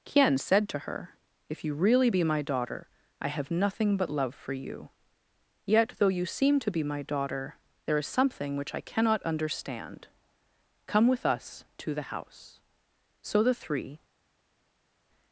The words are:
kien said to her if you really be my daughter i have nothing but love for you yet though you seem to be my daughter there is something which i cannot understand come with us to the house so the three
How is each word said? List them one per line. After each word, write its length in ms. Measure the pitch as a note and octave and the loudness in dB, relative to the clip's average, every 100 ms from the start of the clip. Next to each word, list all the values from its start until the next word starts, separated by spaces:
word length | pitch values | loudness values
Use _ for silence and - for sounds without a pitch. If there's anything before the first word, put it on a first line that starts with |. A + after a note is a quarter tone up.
kien 320 | - C#4+ B3 C#3 | 2 4 4 2
said 300 | - G3 G#3 | 2 0 2
to 100 | - | -6
her 380 | - - F3 _ _ _ _ | -6 -8 -10 _ _ _ _
if 140 | D3+ | -8
you 120 | D#3 | -6
really 340 | D3 G3 B3 B3 | 2 4 6 4
be 160 | G3 | 2
my 180 | E3 D3+ | 2 0
daughter 480 | C#3+ C3 B2 - - _ _ _ | 0 -2 -2 -8 -12 _ _ _
i 60 | D3 | -6
have 240 | D3 C3+ | -4 -2
nothing 460 | E3+ G3 - G#3 G3 | 0 0 0 0 0
but 120 | F3 | 0
love 240 | D3 C3 | -2 -2
for 200 | - - | -4 -8
you 380 | C3+ B2+ G#2+ D3+ _ _ _ _ _ _ _ | -6 -6 -10 -12 _ _ _ _ _ _ _
yet 300 | - G#3+ A3+ - | 2 2 2 2
though 140 | G3+ | 2
you 120 | F3+ | 2
seem 340 | F3+ - C4+ C#4+ | -4 2 4 4
to 100 | G#3 | 2
be 120 | E3+ | -2
my 200 | D3 D3 | -2 -4
daughter 540 | C#3+ C#3+ C#3 C#3 C3+ - _ _ | -4 -2 -2 -4 -8 -12 _ _
there 120 | - D3+ | -2 -2
is 100 | - | 0
something 480 | - C4+ - C#3+ | 2 2 0 -4
which 180 | C#3+ C#3+ | -4 -4
i 80 | C#3+ | -8
cannot 400 | - - A3+ A3 | -4 0 2 2
understand 840 | - D#3 D#3 - - A#2+ D#2+ - - _ _ _ _ _ _ _ - | 0 -2 -2 -4 -8 -8 -10 -14 -18 _ _ _ _ _ _ _ -2
come 200 | G#3+ A#3 | 2 4
with 180 | B3+ | 2
us 400 | D3 A#2+ - - - - | 0 -2 -6 -20 -20 -10
to 140 | - | -6
the 160 | D3 C3+ | -6 -6
house 520 | G2 - - - - _ _ _ _ _ _ | -10 -10 -20 -20 -20 _ _ _ _ _ _
so 220 | - G#3 | -2 0
the 120 | A3 | 2
three 440 | B3 - C#3+ F2+ D3 _ _ _ _ _ _ _ _ _ _ _ _ _ | 0 -4 -6 -6 -16 _ _ _ _ _ _ _ _ _ _ _ _ _